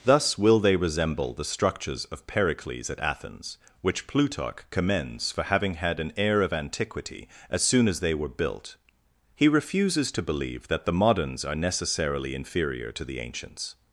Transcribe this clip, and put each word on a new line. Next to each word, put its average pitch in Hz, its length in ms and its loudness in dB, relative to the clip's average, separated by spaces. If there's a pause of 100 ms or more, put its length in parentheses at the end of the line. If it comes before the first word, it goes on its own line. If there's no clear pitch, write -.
Thus 143 340 4
will 110 220 8
they 98 160 6
resemble 78 580 0
the 76 120 -6
structures - 600 -2
of - 200 -14
Pericles 69 640 -2
at 69 100 -8
Athens, 58 580 -8 (240)
which - 260 -2
Plutarch 135 640 -2
commends 87 600 -2
for 92 120 -4
having 98 320 0
had 85 240 -2
an 78 180 -4
air 104 240 2
of 90 100 0
antiquity - 760 -6 (220)
as - 140 0
soon 123 240 6
as 85 120 0
they 82 140 0
were 73 140 -2
built." 67 500 -4 (580)
He 151 140 6
refuses 160 640 2
to - 80 -2
believe 69 480 -4
that 80 160 0
the 87 80 2
moderns 87 500 2
are 71 120 -4
necessarily 76 800 -2
inferior 65 580 -4
to 78 120 -8
the 64 140 -8
ancients. - 560 -10 (180)